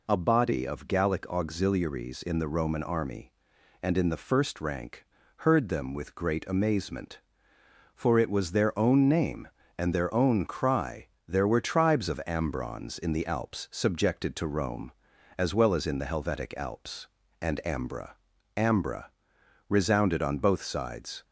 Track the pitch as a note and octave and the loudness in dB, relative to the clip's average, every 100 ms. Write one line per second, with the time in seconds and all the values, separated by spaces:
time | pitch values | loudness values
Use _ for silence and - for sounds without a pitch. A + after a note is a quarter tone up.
0 | - G2 E2+ A#2 A#2+ C2 B1+ C#2+ - F#2 | 2 2 4 4 4 0 -2 -6 0 2
1 | G2 F#2 - F2+ D#2 E2 F#2+ F#2+ E2 C2+ | 2 0 -2 -4 -4 0 2 2 0 -4
2 | A#1+ C2 E2+ E2+ D#2 D#2+ D#2+ D#2 - E2 | -8 -8 -2 -2 0 0 0 -2 -2 -4
3 | C#2+ A1 A#1+ _ _ _ _ _ F2+ F#2 | -4 -8 -14 _ _ _ _ _ 0 2
4 | F2 E2 - C3 C#3+ - D#2 C2+ A#1+ - | 2 0 0 0 0 -4 -6 -6 -10 -16
5 | _ _ _ _ D#3+ D#3+ G#2 E2 C2 C#2 | _ _ _ _ 4 4 2 -2 -2 -6
6 | C#2+ - E2+ D#2 - F#2+ G#2+ G#2 - B1 | -8 -4 -2 -2 -2 0 2 0 -2 -10
7 | - - _ _ _ _ _ _ _ _ | -12 -18 _ _ _ _ _ _ _ _
8 | A#2+ A#2 G#2+ G2+ F2 G2 G#2+ - A2+ C3+ | 4 4 4 0 0 2 2 2 4 6
9 | C3+ D#3+ G2 A#1+ - _ _ - F2+ E2+ | 4 4 0 -4 -14 _ _ -4 0 0
10 | F2 A2+ C3+ A2 D#2+ - C3 B2+ B1+ A2 | 0 2 2 2 -2 -2 0 0 -2 -10
11 | - _ - F#2 G2+ A#2 - E3 D#3+ D3+ | -18 _ -2 2 4 2 2 2 4 2
12 | F2 D#2 - E2 D#2+ C2+ A#1+ A1 A#1 - | 0 -4 -4 -2 -2 -2 -6 -8 -10 -6
13 | E2+ D#2+ E2 D2 - - - - A2 F2 | -2 0 0 -4 -6 -12 -12 -2 -2 2
14 | G2 - D#2+ - D#2+ D2+ C2 A#1 G#1+ _ | 0 0 -6 -4 -4 -2 -4 -6 -10 _
15 | _ _ _ - F2+ G2+ A2+ E2 D#2 C#2 | _ _ _ -4 0 4 4 4 0 -2
16 | C#2 D#2+ D2 C#2+ B1+ - C2+ A1 - - | -2 -2 -2 -6 -6 -8 -8 -10 -14 -16
17 | - _ _ _ E2 D2+ E2+ C2+ B1+ B1 | -18 _ _ _ -4 -2 -4 -4 -4 -8
18 | G1+ - _ _ _ - A2+ G#2+ - G#1 | -10 -18 _ _ _ -2 2 2 0 -6
19 | - _ _ _ _ _ _ G2+ F2+ G#2 | -12 _ _ _ _ _ _ 2 6 4
20 | G#2 D#2+ D2 C#2+ G2+ F2+ - E2 B1 A#1 | 4 2 0 2 2 2 -2 -6 -6 -10
21 | - - _ | -12 -16 _